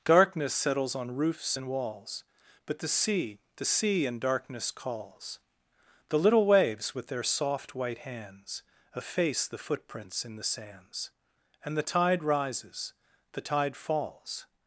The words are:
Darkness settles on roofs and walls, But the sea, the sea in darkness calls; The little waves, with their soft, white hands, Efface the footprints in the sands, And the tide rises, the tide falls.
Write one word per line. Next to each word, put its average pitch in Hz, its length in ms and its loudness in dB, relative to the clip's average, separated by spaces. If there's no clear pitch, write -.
Darkness 165 500 6
settles 135 400 0
on 123 200 -6
roofs 147 440 -2
and 135 100 -6
walls, 120 580 -6
But 156 120 -4
the 156 80 -6
sea, 147 520 -2
the - 100 -8
sea 196 400 2
in 120 140 -4
darkness 127 500 -2
calls; - 720 -10
The 151 100 2
little 208 260 6
waves, 170 480 4
with 123 140 -6
their 123 160 -4
soft, - 500 -2
white 123 260 -4
hands, 104 640 -12
Efface - 520 -2
the 110 100 -10
footprints - 680 -8
in 110 120 -10
the 107 80 -10
sands, 101 680 -8
And 151 100 -4
the 151 60 0
tide 175 400 2
rises, 139 720 -2
the - 100 -6
tide 143 340 -2
falls. - 720 -4